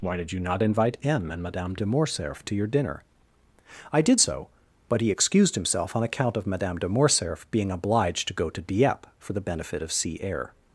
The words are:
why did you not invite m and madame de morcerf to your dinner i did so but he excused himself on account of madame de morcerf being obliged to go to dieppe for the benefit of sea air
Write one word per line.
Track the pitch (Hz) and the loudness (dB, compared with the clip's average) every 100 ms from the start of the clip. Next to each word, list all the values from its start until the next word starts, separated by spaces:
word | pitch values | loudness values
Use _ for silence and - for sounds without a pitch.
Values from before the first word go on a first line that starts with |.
why | 92 87 | -2 -4
did | 82 | -4
you | 92 | -4
not | 90 92 | -2 0
invite | 110 107 117 - | 2 2 0 0
m | 139 151 82 | -2 -2 -2
and | 87 | -6
madame | 87 92 90 | -6 -6 -6
de | 92 | -4
morcerf | 104 131 151 - 76 - | -2 0 0 -4 -6 -8
to | - | -6
your | 101 107 | -4 0
dinner | 139 117 - _ _ _ _ _ _ _ - - | 0 0 -6 _ _ _ _ _ _ _ -20 0
i | 151 | 4
did | 165 254 | 6 4
so | - 67 - _ _ _ _ | 2 0 -10 _ _ _ _
but | 117 | 0
he | 113 | 2
excused | 95 - 190 196 110 | 2 4 6 4 2
himself | 87 92 85 117 | -2 -2 0 0
on | |
account | 113 - 127 113 | -2 0 0 0
of | 95 | -2
madame | 92 95 90 | -2 -2 -2
de | 90 | 0
morcerf | 107 143 - 87 80 - | 4 4 4 0 -6 -2
being | 110 98 | 0 0
obliged | 92 101 113 90 82 - | -2 2 2 2 -2 -6
to | |
go | 98 82 | -2 -2
to | 95 | -4
dieppe | 85 95 135 - - _ | -4 4 4 2 -10 _
for | - | -6
the | 98 | -6
benefit | 92 82 80 80 | -4 -6 -4 -6
of | 82 | -4
sea | - 87 80 | -4 -4 -4
air | 98 78 60 _ _ | -4 -4 -6 _ _